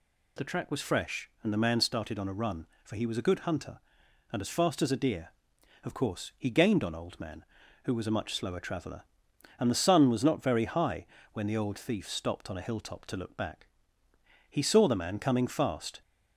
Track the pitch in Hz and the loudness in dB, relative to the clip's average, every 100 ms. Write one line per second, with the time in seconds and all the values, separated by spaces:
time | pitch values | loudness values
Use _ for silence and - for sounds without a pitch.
0 | _ _ _ - 139 180 - 143 - 131 | _ _ _ -10 -4 -4 -4 -6 0 0
1 | 87 - - _ 113 107 117 120 - 120 | 0 -8 -10 _ -2 0 2 2 0 -2
2 | 104 104 98 98 113 82 80 _ - 104 | -4 -6 -4 -4 -4 -4 -10 _ -12 -6
3 | 117 113 117 190 - 151 - - _ _ | -4 0 0 0 0 -2 -4 -16 _ _
4 | _ _ _ 110 95 - 170 - 143 131 | _ _ _ -8 -4 0 0 0 -2 2
5 | 135 90 82 _ _ _ _ - 127 - | 0 -2 -8 _ _ _ _ -14 -12 -2
6 | 123 87 - _ 131 110 190 190 95 80 | -2 -2 -12 _ 0 4 6 4 2 -6
7 | 85 - 80 80 - _ - _ - 117 | -12 -10 -12 -12 -18 _ -20 _ -2 -2
8 | 110 107 - - 101 90 - 90 82 73 | 0 -2 -2 -6 -6 -6 -6 -8 -8 -14
9 | - _ _ _ - - 120 120 - 180 | -16 _ _ _ -20 -2 0 4 6 8
10 | 135 113 143 92 135 113 113 170 151 82 | 8 6 2 2 2 2 2 0 -2 -4
11 | - - - 110 104 110 104 98 - 107 | -10 -20 -14 -6 -2 -2 -2 -6 -6 -8
12 | - - 123 - - 92 - 110 - 90 | -6 -6 -4 -6 -8 -8 -6 -6 -8 -14
13 | - 98 90 - 87 - _ _ _ _ | -10 -10 -10 -8 -8 -8 _ _ _ _
14 | _ _ _ _ _ - 139 214 196 104 | _ _ _ _ _ -4 4 4 4 2
15 | 85 101 139 123 123 - 131 76 - - | -2 -4 0 2 0 0 -2 -2 -10 -16
16 | _ _ _ | _ _ _